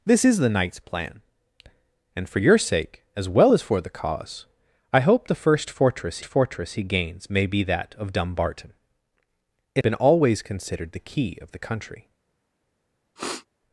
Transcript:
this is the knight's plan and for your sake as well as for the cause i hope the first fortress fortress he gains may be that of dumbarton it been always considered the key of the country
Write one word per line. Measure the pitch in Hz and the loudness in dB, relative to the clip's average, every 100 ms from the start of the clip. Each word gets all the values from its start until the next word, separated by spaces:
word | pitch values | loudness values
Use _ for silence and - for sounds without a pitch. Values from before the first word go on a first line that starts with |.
this | - 233 | 4 4
is | 254 214 | 4 2
the | 123 | 2
knight's | 101 90 - | 0 -2 -6
plan | - 87 80 - _ _ _ _ - _ _ _ _ | -10 -8 -8 -12 _ _ _ _ -20 _ _ _ _
and | - 87 | -10 -6
for | - | 0
your | 113 220 | 4 4
sake | - 87 78 - _ | 2 -2 -2 -14 _
as | - 92 | -8 0
well | 95 233 | 4 6
as | 220 | 4
for | - 98 | 2 -4
the | 85 | -4
cause | - 80 80 - - - _ _ _ _ | -8 -6 -6 -10 -18 -20 _ _ _ _
i | 131 | 2
hope | 143 247 - | 4 2 0
the | |
first | 180 160 151 - | 0 2 2 -2
fortress | - 131 - - - | 2 2 2 -10 -10
fortress | - 139 127 - - | -4 0 0 -4 -8
he | - | -8
gains | 95 92 82 87 - | -2 -2 -2 -10 -4
may | 98 98 | -2 0
be | 101 | -2
that | 95 85 - | -2 -4 -6
of | - 101 | -12 -6
dumbarton | 92 90 85 85 - - _ _ _ _ _ _ _ _ _ _ | -4 -4 -2 -4 -6 -20 _ _ _ _ _ _ _ _ _ _
it | - | -2
been | 110 | 0
always | - 131 170 139 107 | 2 4 4 4 2
considered | - 98 - 90 80 | -4 -10 -8 -10 -8
the | - | -12
key | - - 113 - | -8 -4 -4 -6
of | - | -16
the | - | -16
country | - 110 - - _ _ _ _ _ _ _ _ _ _ _ - - - _ _ _ | -10 -10 -10 -18 _ _ _ _ _ _ _ _ _ _ _ -12 -10 -10 _ _ _